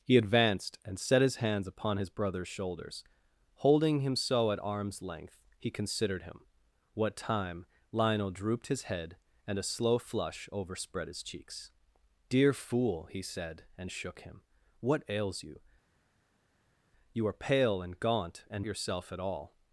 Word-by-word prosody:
He 125 -2 +9
advanced 110 -3 +5
and 95 - -8
set 130 +6 +6
his 135 -1 +5
hands 105 -5 0
upon 105 +2 -2
his 100 -3 -3
brother's 95 -2 -3
shoulders. 90 -2 -7 0.5
Holding 150 +1 +6
him 135 -1 +1
so 120 -3 +4
at 100 - -1
arm's 100 -1 -4
length 90 -1 -11 0.2
he - - -3
considered 100 -2 -1
him, - - -15 0.5
what 105 -2 0
time 90 -5 -3 0.3
Lionel 110 -3 +2
drooped 110 +5 -2
his 135 -2 -1
head 85 0 -6 0.3
and 100 -1 -2
a - - -4
slow 120 +4 +3
flush - - -5
overspread 100 -3 -5
his - - -8
cheeks. - - -10 0.6
"Dear 140 +2 +7
fool!" 120 -10 0
he 95 - -6
said, 85 -3 -8
and 90 0 -9
shook - - -8
him. - - -18 0.4
"What 145 +5 +2
ails 100 -3 -2
you? - - -15 1.6
You 115 -2 +1
are 105 - +1
pale 130 -5 +3
and 90 0 -10
gaunt, 110 -7 0
and 105 -1 -5
yourself 95 -3 -4
at 90 - -8
all. 95 0 -5
105 Hz, 155 wpm, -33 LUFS, 95-115 Hz, 1.6 s, He